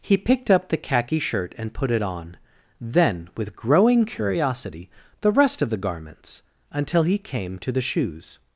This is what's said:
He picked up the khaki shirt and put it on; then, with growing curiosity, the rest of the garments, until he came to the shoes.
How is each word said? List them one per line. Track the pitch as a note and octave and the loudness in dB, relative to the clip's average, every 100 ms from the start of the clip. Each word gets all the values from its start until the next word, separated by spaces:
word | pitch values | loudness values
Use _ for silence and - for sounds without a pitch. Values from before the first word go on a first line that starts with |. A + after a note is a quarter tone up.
He | - G3 | 2 2
picked | - B3+ - | 4 0 4
up | F#3 - | 2 2
the | D#3+ | -4
khaki | - B2+ B2 D#3+ | 0 0 0 -2
shirt | - G#2+ F2+ - | -2 -4 -4 -6
and | A2 | -8
put | - C3 | -4 0
it | A#2 | 0
on; | G2+ F2+ E2 E2+ _ _ _ _ | 0 -4 -10 -16 _ _ _ _
then, | A#2 C#3+ D3+ F2 E2 - | -2 2 2 0 -8 -8
with | G2 | -8
growing | - A2 D#3 A3+ A#3+ | -6 2 4 6 4
curiosity, | A3 - G#3 F3+ C#3 B2 - E2 F2+ - _ _ | 0 0 -2 0 -2 -2 -8 -10 -16 -20 _ _
the | G#3 | 2
rest | G#3+ C#4 - | 4 2 2
of | B2 | -2
the | G#2 | 0
garments, | F#2+ E2 D#2 - - - _ _ _ | -2 -4 -10 -14 -14 -14 _ _ _
until | D3 C#3+ E3+ | -6 0 2
he | D#3+ G3+ | 2 0
came | - B2 F#2 F#2 | -2 -6 -6 -6
to | - | -4
the | B2+ | -2
shoes. | B2 F3 A2 D#2+ - - _ | -2 -2 -2 -4 -14 -16 _